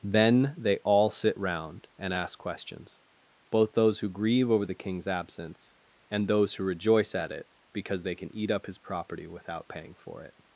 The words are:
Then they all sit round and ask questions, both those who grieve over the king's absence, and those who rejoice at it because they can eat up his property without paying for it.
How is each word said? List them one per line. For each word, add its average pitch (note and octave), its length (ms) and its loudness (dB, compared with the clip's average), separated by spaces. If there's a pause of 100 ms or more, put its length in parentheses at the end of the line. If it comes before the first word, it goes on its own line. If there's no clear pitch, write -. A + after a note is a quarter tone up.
Then A#2 540 4
they G#2 280 2
all G#2 260 4
sit - 260 0
round F2 500 -6 (100)
and F#2+ 160 -6
ask F2+ 260 -6
questions, - 640 -12 (480)
both A2 240 4
those A2 260 4
who G#2+ 100 -4
grieve A#2 420 2
over G#2 140 4
the F#2 100 -6
king's F#2 320 -6
absence, E2+ 680 -8 (380)
and G#2 160 0
those G#2 280 4
who G2 80 -6
rejoice G2 520 2
at D#2+ 160 -4
it D2+ 160 -12 (260)
because G2 300 -6
they F2+ 120 -4
can - 200 -12
eat G#2+ 160 -4
up G2+ 160 -2
his F#2 100 -12
property E2+ 500 -8
without E2+ 420 -12
paying - 280 -14
for - 260 -16
it. D2 100 -20 (240)